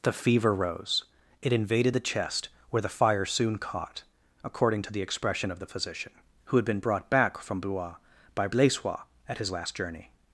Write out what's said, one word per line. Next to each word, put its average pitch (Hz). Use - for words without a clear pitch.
The 110
fever 117
rose: 90
it 123
invaded 117
the 120
chest, -
where 117
the 107
fire 107
soon 113
caught, -
according 110
to 104
the 104
expression 95
of 87
the 90
physician, -
who 135
had 117
been 104
brought 104
back 127
from 95
Blois 90
by 101
Blaisois 113
at 123
his 95
last 85
journey. 85